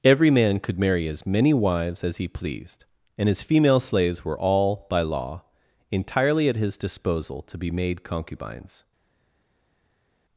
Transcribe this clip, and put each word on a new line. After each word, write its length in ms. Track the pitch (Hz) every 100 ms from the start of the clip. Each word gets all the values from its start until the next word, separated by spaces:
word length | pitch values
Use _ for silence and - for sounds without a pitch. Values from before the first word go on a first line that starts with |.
Every 280 | 135 139 160
man 280 | 135 110 98
could 200 | - 90
marry 280 | 98 90 78
as 200 | 78 95
many 260 | 101 143
wives 500 | 143 101 87 85 87
as 140 | 87 -
he 100 | 90
pleased, 580 | - 87 58 87 - _ _ _ -
and 100 | 104
his 140 | 98
female 360 | - 156 147 131
slaves 460 | - 107 90 85
were 140 | 80 76
all, 480 | 95 98 98 101 -
by 140 | 90
law, 400 | 80 73 62 82 _ _ _ _ _
entirely 560 | 95 - 135 139 156 147
at 80 | 113
his 220 | 104 -
disposal 640 | 98 - 95 82 78 67
to 160 | - 87
be 120 | 87
made 320 | 87 90 87
concubines. 840 | - 87 80 - 52 58 - - _ _ _ _ _ _ _ _ _ _ _ _ _ _ _